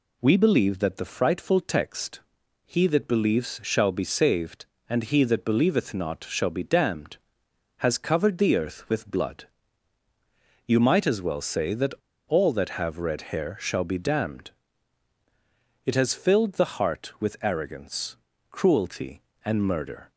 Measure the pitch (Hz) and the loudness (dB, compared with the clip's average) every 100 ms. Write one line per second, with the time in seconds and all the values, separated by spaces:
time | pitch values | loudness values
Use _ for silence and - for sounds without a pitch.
0 | _ _ 123 190 220 170 98 95 98 - | _ _ 2 6 6 4 2 0 -2 -2
1 | 90 - 127 170 - 190 - - - - | -10 0 0 0 0 0 2 -2 -2 -8
2 | - - _ _ _ _ _ 175 180 147 | -12 -14 _ _ _ _ _ 0 2 2
3 | - 117 107 110 123 - 107 - 104 92 | 0 0 2 0 -2 -10 -4 2 2 0
4 | 92 - 151 90 82 - - _ _ 120 | -4 0 2 2 -4 -12 -20 _ _ -4
5 | 110 147 123 110 - 110 170 143 - 98 | 0 2 2 2 0 2 2 0 -4 -6
6 | 82 80 - - 92 85 82 175 135 78 | -4 -6 -8 -2 -2 -2 0 2 2 -4
7 | 76 - _ _ _ _ _ _ 127 117 | -12 -20 _ _ _ _ _ _ 0 0
8 | - 165 208 175 202 98 76 - - 110 | 0 2 2 2 2 2 -2 -10 -4 -4
9 | 101 95 69 - - _ _ _ _ _ | -2 -2 -2 -6 -20 _ _ _ _ _
10 | _ _ _ _ _ _ - 117 120 180 | _ _ _ _ _ _ 2 4 6 4
11 | 175 104 87 73 - 90 80 110 139 - | 2 -2 -2 -4 -4 -2 -2 -2 -4 -4
12 | _ _ _ 160 196 107 90 - 85 82 | _ _ _ 2 2 0 -2 -2 -6 -4
13 | 85 78 - 80 76 98 - 95 87 92 | -4 -4 -6 -6 -6 -8 -4 -4 -2 -2
14 | 110 147 92 65 - _ _ _ _ _ | -2 -2 -4 -8 -18 _ _ _ _ _
15 | _ _ _ _ _ _ _ _ - 123 | _ _ _ _ _ _ _ _ -2 0
16 | 131 - - 208 220 - 170 - 95 78 | 0 0 2 4 2 0 -2 0 -2 -2
17 | - - 104 - 107 85 71 69 71 - | -10 -6 -6 -2 -4 -2 -6 -12 -12 -10
18 | - - _ _ _ - 190 139 90 - | -10 -12 _ _ _ 0 2 4 0 -6
19 | 67 - _ _ 104 107 98 85 67 58 | -12 -12 _ _ -2 0 0 -2 -4 -12
20 | - | -16